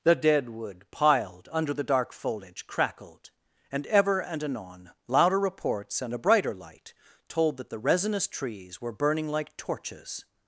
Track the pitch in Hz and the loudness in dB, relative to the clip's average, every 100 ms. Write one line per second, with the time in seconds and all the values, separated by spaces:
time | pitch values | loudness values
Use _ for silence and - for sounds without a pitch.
0 | 165 156 156 151 123 113 110 90 - - | 4 4 4 4 0 -8 -10 -10 -18 2
1 | 151 135 98 87 - 160 151 139 135 131 | 6 6 2 -10 -6 -4 -2 -4 0 0
2 | 120 - 135 110 95 90 - - 135 - | 0 -4 -4 -4 -8 -18 -8 -2 -2 -2
3 | 92 - - _ _ _ _ 139 147 208 | -20 -20 -20 _ _ _ _ -6 4 4
4 | 196 190 165 160 147 120 92 90 90 _ | 4 -2 -4 -4 -4 -4 -8 -16 -18 _
5 | - 131 175 196 196 185 139 107 101 - | 0 4 4 4 -2 -2 -4 -4 -6 -8
6 | 120 117 156 220 139 95 82 80 - _ | -6 -2 4 4 2 -6 -12 -18 -20 _
7 | _ _ _ - 160 135 127 110 123 175 | _ _ _ 2 2 0 -8 -4 2 2
8 | 202 202 - - 131 104 92 90 120 104 | 2 -2 -4 -4 -6 -6 -12 -10 -10 0
9 | 147 156 156 151 151 - - 131 - 87 | 0 0 -2 -4 -6 -10 -6 -6 -6 -14
10 | - - - _ | -14 -14 -16 _